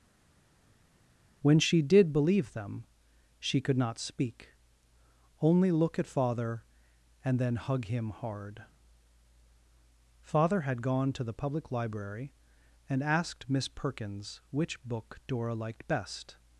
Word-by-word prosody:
When 150 +2 +8
she 165 +2 +6
did 165 +2 +7
believe 175 +6 +3
them, 115 +2 -9 0.5
she 140 - +1
could 135 +1 +1
not 115 -3 0
speak, 130 -6 -5 0.9
only 180 +4 +6
look 165 0 +2
at 175 - 0
Father 120 -4 -2 0.6
and 130 -1 +2
then 125 -1 +1
hug 130 0 -3
him 115 0 -4
hard. 105 0 -10 1.6
Father 165 - +3
had 130 -5 -3
gone 130 +1 +1
to 135 - -5
the 115 -2 -6
Public 145 +8 -5
Library 115 +1 -6 0.6
and 135 -1 0
asked 155 +1 -1
Miss 135 -1 +1
Perkins 105 -8 -8
which 155 +2 -3
book 115 -2 -8
Dora 115 -3 -3
liked 110 0 -9
best. - - -4
130 Hz, 125 wpm, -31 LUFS, 115-150 Hz, 1.6 s, When